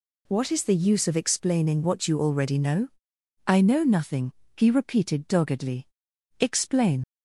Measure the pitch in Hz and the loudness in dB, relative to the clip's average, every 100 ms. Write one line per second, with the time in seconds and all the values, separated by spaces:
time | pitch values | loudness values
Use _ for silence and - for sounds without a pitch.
0 | _ _ _ 202 262 320 - 185 185 208 | _ _ _ -4 -2 -4 0 0 2 0
1 | - 160 - - 185 170 156 151 165 185 | 0 -2 -2 -4 -2 0 0 0 -2 -2
2 | - 151 151 143 139 139 143 160 262 _ | -2 0 0 0 -2 -2 0 -2 -4 _
3 | _ _ _ _ - 190 190 285 311 185 | _ _ _ _ 0 4 4 4 2 0
4 | 151 139 127 - - - 233 254 - 240 | 0 -6 -6 -10 -20 0 2 2 0 -2
5 | 170 151 - 185 151 135 131 127 - _ | 0 -4 0 -2 0 -4 -4 -8 -12 _
6 | _ _ _ _ 254 - - 262 220 131 | _ _ _ _ -2 -2 -2 0 0 0
7 | 127 _ | -6 _